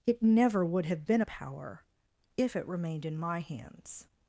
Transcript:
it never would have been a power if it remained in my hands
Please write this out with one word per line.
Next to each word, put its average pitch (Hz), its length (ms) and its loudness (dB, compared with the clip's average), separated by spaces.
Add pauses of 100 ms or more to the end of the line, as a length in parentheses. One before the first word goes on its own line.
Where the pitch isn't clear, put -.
it 240 140 2
never 220 440 6
would 170 220 0
have 156 200 -4
been 226 160 4
a 226 60 2
power 143 600 -8 (520)
if 254 200 -2
it 165 100 -4
remained 165 380 -4
in 156 120 -4
my 170 240 -4
hands - 680 -14 (220)